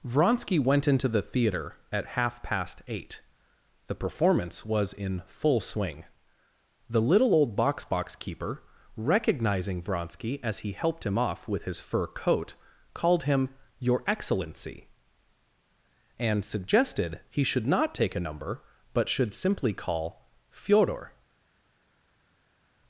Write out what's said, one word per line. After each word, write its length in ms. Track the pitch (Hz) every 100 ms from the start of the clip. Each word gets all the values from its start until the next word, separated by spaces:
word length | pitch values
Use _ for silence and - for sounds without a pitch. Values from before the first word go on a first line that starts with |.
Vronsky 540 | 123 127 180 240 - 170
went 280 | 123 143 143
into 200 | 135 127
the 140 | 107
theater 540 | - 127 113 87 73 - _
at 240 | 104 -
half 260 | - 120 -
past 400 | - 98 90 - -
eight. 340 | 110 - - _ _ _ _ _ _
The 100 | _
performance 720 | 98 92 - 170 147 87 -
was 280 | 107 110 101
in 280 | - 98 92 -
full 320 | - 156 123
swing. 460 | - 110 92 73 - _ _ _ _ _ _ _ -
The 120 | 113
little 340 | 117 190 254
old 240 | 160 135 104
box 260 | 123 -
box 320 | - 90 90
keeper, 480 | - - 85 87 139 - - -
recognizing 880 | - 113 202 226 147 113 98 92 90
Vronsky 560 | 85 90 85 - 110 139
as 180 | 117 107
he 120 | 107
helped 340 | - 165 160
him 140 | 104 101
off 300 | 117 87 -
with 160 | 101
his 160 | - 87
fur 260 | - 110 87
coat, 480 | - - 123 82 - - _ _
called 320 | - 175 180
him 300 | 143 139 131 - - _
"Your 260 | 123 123 -
Excellency," 840 | 214 - 98 82 - - - - _ _ _ _ _ _ _ _ _ _ _ _ -
and 280 | 117 104
suggested 760 | - 104 92 214 269 - 87 82 _
he 140 | -
should 240 | 135 127 113
not 260 | 196 311
take 220 | - 107
a 100 | 95
number 400 | 82 76 73 120 - _ _
but 160 | 123 110
should 240 | - 117
simply 400 | - 185 202 123
call 540 | - - 82 82 - _ _ _
Fyodor. 680 | - - 202 151 78 - _ _ _ _ _ _ _ _ _ _ _ _ _ _ _ _ _